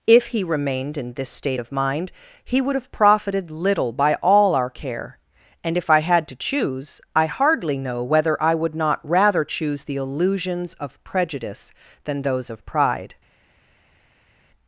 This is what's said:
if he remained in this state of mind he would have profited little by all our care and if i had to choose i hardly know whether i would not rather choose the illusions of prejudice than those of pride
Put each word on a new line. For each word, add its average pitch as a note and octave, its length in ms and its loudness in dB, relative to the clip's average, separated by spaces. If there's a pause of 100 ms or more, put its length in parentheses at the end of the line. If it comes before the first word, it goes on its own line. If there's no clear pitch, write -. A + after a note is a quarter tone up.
if A#3 200 8
he G#3+ 160 -2
remained C#3+ 540 -2
in B2 160 -6
this C3 160 -4
state C3 320 -2
of A#2 120 -8
mind C#3 400 -2 (320)
he C4 180 0
would C4 140 0
have - 160 -4
profited G3+ 600 2
little D#3+ 420 0
by C#3+ 300 2
all G3 320 4
our B2+ 160 0
care - 480 -8 (440)
and E3 140 -2
if F3 120 -2
i D#3 120 6
had E3 280 2
to C#3 60 -12
choose D3 680 -4 (140)
i D#3+ 120 4
hardly G3+ 500 0
know B2 260 -4
whether D#3 380 2
i E3 140 2
would D#3+ 200 -2
not D#3 280 0
rather F3+ 400 2
choose D3 420 -4
the C#3 120 -6
illusions F3 760 -2
of - 280 -12
prejudice A#2 680 -4 (320)
than C#3+ 180 -4
those C3 260 -2
of A2+ 160 -12
pride - 500 -2 (1500)